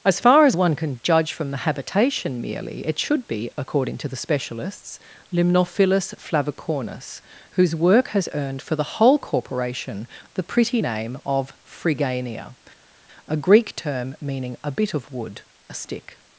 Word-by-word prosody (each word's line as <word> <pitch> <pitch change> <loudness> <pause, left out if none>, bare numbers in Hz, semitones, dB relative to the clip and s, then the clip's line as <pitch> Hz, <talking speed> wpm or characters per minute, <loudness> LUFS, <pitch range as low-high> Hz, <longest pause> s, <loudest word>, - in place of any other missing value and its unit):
As 195 -2 +3
far 285 +5 +9
as 255 - +3
one 175 -4 +2
can 145 -6 -5
judge 160 -2 +3
from 150 -4 -5
the 140 +1 -5
habitation 155 - 0
merely, - - -7
it 155 -1 -1
should 275 - 0
be, 115 +2 -5
according 135 -1 -2
to 145 - -6
the 130 - -9
specialists, 140 - -4 0.4
Limnophilus 180 +2 +3
flavicornis, 145 -3 -4 0.3
whose 180 -3 +3
work 185 +10 +5
has 200 -4 0
earned 135 -2 -4
for 155 - -3
the 150 +6 -4
whole 255 +7 +7
corporation 125 - -4 0.3
the 185 - -2
pretty 235 +5 +2
name 115 - -3
of 135 -1 -2
Phryganea, 130 -7 -3 0.7
a 155 - -1
Greek 205 +9 +6
term 130 -3 -5
meaning 135 -3 -5
a 145 - -3
bit 210 +5 -1
of 145 -2 -4
wood, 115 -6 -9 0.3
a - - -14
stick. - - -9
150 Hz, 155 wpm, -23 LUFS, 130-185 Hz, 0.7 s, far